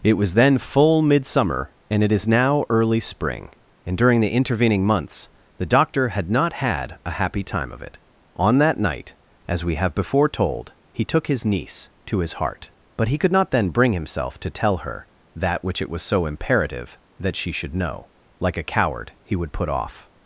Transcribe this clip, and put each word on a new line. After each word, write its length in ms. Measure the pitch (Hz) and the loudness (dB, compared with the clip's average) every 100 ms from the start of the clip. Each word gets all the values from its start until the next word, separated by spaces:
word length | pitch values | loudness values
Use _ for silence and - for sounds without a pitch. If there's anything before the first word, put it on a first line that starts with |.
It 140 | 110 101 | 4 4
was 160 | 101 | 2
then 240 | 98 135 131 | 4 4 4
full 460 | - 139 156 160 | 2 4 4 4
midsummer, 720 | 151 143 135 143 98 65 67 _ _ | 4 4 2 0 0 -2 -6 _ _
and 160 | 107 | 0
it 80 | 104 | 4
is 160 | 104 113 | 2 4
now 360 | 117 131 147 - | 4 4 2 2
early 280 | 113 113 113 | 2 2 0
spring: 500 | - - 76 58 50 _ _ _ | -2 -6 -6 -6 -14 _ _ _
and 100 | - | -6
during 240 | 90 123 117 | 2 4 4
the 120 | 107 | 4
intervening 520 | 120 131 113 117 101 | 2 0 2 2 4
months 460 | 101 101 71 - - _ _ _ | 2 2 0 -10 -12 _ _ _
the 60 | |
doctor 440 | 80 127 151 139 127 | 2 2 2 0 -2
had 180 | 98 85 | -2 0
not 260 | 117 165 | 0 0
had 440 | - 127 76 64 - | -2 -4 -2 -6 -10
a 140 | 87 85 | -10 -4
happy 240 | 92 98 | -4 -4
time 280 | 98 92 64 | -4 -6 -6
of 120 | 64 | -10
it. 160 | - - _ _ _ | -14 -16 _ _ _
On 220 | - 95 127 | 0 2 4
that 220 | 151 - | 4 2
night, 340 | 101 64 - - _ _ - | -2 -4 -14 -20 _ _ -6
as 160 | 87 | -4
we 120 | 85 | -2
have 180 | 78 92 | -2 -2
before 340 | 101 92 139 147 | -2 0 2 0
told, 460 | - 87 60 - _ _ | 0 -2 -2 -10 _ _
he 140 | - | -8
took 220 | - 160 - | -2 -2 0
his 180 | 135 | -2
niece 460 | 107 95 67 - - _ - | 0 -2 -4 -12 -12 _ -4
to 100 | 104 | -2
his 160 | 82 | -2
heart; 380 | - 64 - - _ _ - | -4 -6 -6 -20 _ _ -4
but 120 | 113 | -2
he 100 | 147 | 0
could 120 | 180 | 2
not 200 | 190 190 | 2 2
then 180 | 131 95 | 0 0
bring 240 | 78 123 | 2 2
himself 460 | 92 76 - 64 - | 0 -4 -4 -6 -6
to 100 | 87 | -8
tell 280 | - 110 92 | -2 0 0
her 300 | - 53 - _ _ | -4 -12 -16 _ _
that 280 | 85 90 87 | -4 -2 -2
which 200 | 92 - | -4 -4
it 60 | - | -4
was 120 | 82 | -6
so 240 | - 101 | -2 0
imperative 720 | 80 76 - 123 73 62 62 - _ - | 0 -4 0 0 0 -6 -12 -18 _ -6
that 160 | 92 | -6
she 160 | - 90 | -4 -6
should 240 | - 73 | -6 -4
know. 320 | 85 85 53 - _ _ _ | -4 -4 -6 -16 _ _ _
Like 180 | 92 - | -2 -2
a 120 | 78 | -2
coward, 420 | 113 87 60 57 - | 0 0 -2 -12 -20
he 120 | _ | _
would 180 | 92 80 | -4 -4
put 160 | - 82 | -4 -4
off 400 | 67 53 - - _ | -2 -6 -12 -20 _